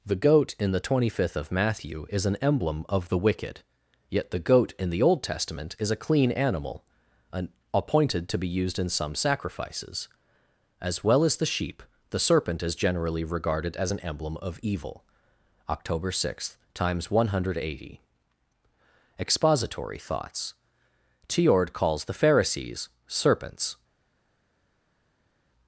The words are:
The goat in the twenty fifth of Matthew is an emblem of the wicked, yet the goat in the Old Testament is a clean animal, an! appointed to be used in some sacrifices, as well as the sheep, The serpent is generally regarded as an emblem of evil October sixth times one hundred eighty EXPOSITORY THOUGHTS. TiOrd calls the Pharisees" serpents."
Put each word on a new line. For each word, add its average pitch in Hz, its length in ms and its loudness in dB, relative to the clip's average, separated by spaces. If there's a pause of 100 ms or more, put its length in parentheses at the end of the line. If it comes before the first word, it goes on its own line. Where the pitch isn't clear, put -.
The 101 120 0
goat 147 440 6
in 101 120 2
the 92 80 2
twenty 127 320 2
fifth 90 260 0
of 73 160 -4
Matthew 92 560 -2
is 101 200 0
an 98 80 2
emblem 90 520 0
of 92 220 -2
the 95 80 2
wicked, - 440 0 (500)
yet 95 180 -2
the 90 80 -4
goat 120 400 4
in 90 140 -2
the 90 100 0
Old 160 220 2
Testament - 560 -6
is 104 100 -2
a 110 60 2
clean 139 340 2
animal, 82 540 -2 (500)
an! 90 160 -4 (240)
appointed 101 560 2
to - 80 -2
be 90 100 -2
used 90 300 -2
in 90 120 -2
some 76 260 -4
sacrifices, - 920 -6 (720)
as 90 240 -4
well 127 200 4
as 160 140 0
the 160 100 -2
sheep, - 340 -6 (300)
The 95 80 -2
serpent 90 440 2
is 85 120 -2
generally 82 480 0
regarded 80 520 -2
as 92 160 -2
an 101 100 -2
emblem 78 380 -6
of 87 240 -6
evil 90 420 -6 (640)
October 85 420 -4
sixth - 460 -6 (160)
times 87 360 -2
one 110 180 4
hundred 92 280 -2
eighty - 460 -8 (1160)
EXPOSITORY 104 800 0
THOUGHTS. - 580 -8 (720)
TiOrd 98 460 4
calls 80 320 0
the - 160 -8
Pharisees" 92 680 2 (160)
serpents." - 720 -2 (1900)